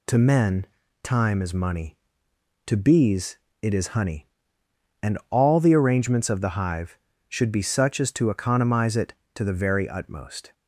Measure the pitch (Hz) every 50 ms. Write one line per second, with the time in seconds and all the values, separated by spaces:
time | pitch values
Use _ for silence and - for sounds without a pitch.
0 | _ - 131 117 120 131 139 135 117 98 95 95 95 _ _ _ _ _ _ _
1 | - - 127 120 113 107 104 98 92 87 90 92 90 90 87 85 80 76 _ _
2 | _ _ _ _ _ _ _ _ _ _ _ _ _ - 117 101 98 135 165 170
3 | 139 107 98 92 - - - _ _ _ _ _ - 110 101 95 87 - - 113
4 | 101 90 78 73 _ _ _ _ _ _ _ _ _ _ _ _ _ _ _ _
5 | - - 104 - _ _ - 123 135 143 156 170 160 170 160 156 139 127 127 127
6 | 117 120 123 117 107 - 107 92 98 95 87 104 95 90 85 82 85 - - _
7 | _ _ _ _ _ _ - - 131 113 104 107 95 - - - 131 139 - -
8 | 143 123 _ - 123 110 101 - - 123 123 123 123 120 120 117 113 113 107 117
9 | 95 - - _ _ _ _ - 110 98 95 90 98 95 98 98 95 - - 92
10 | - - - 76 62 - - - - - _ _ _